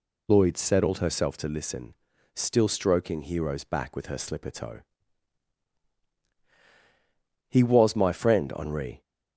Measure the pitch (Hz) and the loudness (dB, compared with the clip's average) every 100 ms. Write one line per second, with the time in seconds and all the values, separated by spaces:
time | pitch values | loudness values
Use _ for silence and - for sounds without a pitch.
0 | _ _ - 104 90 - - 98 87 - | _ _ 4 4 4 0 0 2 2 0
1 | 85 - 73 - 78 76 - 62 60 _ | -4 -2 -4 -4 -8 -6 -8 -12 -14 _
2 | _ _ _ - - 120 107 - 101 90 | _ _ _ -10 -2 0 0 0 2 2
3 | - 80 71 87 78 69 - 78 65 - | 0 -8 -4 -4 -4 -6 -6 -6 -6 -12
4 | - 65 - 73 - - 57 57 _ _ | -10 -10 -8 -8 -10 -12 -14 -14 _ _
5 | _ _ _ _ _ _ _ _ _ _ | _ _ _ _ _ _ _ _ _ _
6 | _ _ _ _ _ _ _ _ _ _ | _ _ _ _ _ _ _ _ _ _
7 | _ _ _ _ _ 127 120 123 110 110 | _ _ _ _ _ 2 6 6 6 4
8 | 95 - 117 107 71 - 76 76 65 60 | 0 2 2 2 0 -8 -6 -6 -8 -12
9 | _ _ _ | _ _ _